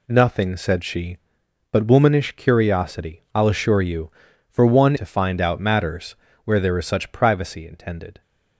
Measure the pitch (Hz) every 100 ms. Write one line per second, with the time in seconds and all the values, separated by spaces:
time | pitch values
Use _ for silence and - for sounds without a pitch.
0 | - 123 123 - 92 92 - 90 - 87
1 | 87 90 _ _ _ _ _ 110 110 131
2 | 147 147 135 - - 120 110 92 90 -
3 | 82 82 _ 107 107 101 - 101 90 82
4 | 80 _ _ _ _ - 120 127 139 143
5 | 104 - 95 90 87 82 104 107 85 80
6 | - - _ _ - 107 92 90 - 95
7 | - - 120 98 92 - 80 - - 85
8 | 90 - _ _ _